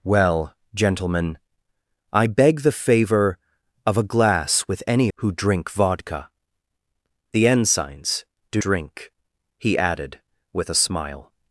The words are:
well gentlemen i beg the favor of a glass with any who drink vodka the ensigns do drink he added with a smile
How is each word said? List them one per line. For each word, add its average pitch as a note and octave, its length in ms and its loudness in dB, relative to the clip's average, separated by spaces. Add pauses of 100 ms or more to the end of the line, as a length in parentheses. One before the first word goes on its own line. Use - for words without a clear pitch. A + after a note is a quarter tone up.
well F2+ 520 2 (180)
gentlemen F2+ 640 0 (720)
i A2 160 2
beg C#3 340 4
the C#3+ 100 4
favor G#2+ 680 2 (480)
of G#2 120 0
a A2+ 60 2
glass G2+ 640 2
with - 200 -6
any A#2+ 280 2
who G#2 160 -4
drink F#2+ 380 -2
vodka F#2 600 -2 (1040)
the A2 140 4
ensigns F2 760 -2 (260)
do G#2+ 100 0
drink F#2+ 520 -4 (480)
he G#2+ 180 0
added E2 440 -4 (320)
with F2 180 -6
a E2 40 -6
smile C#2+ 580 -6 (180)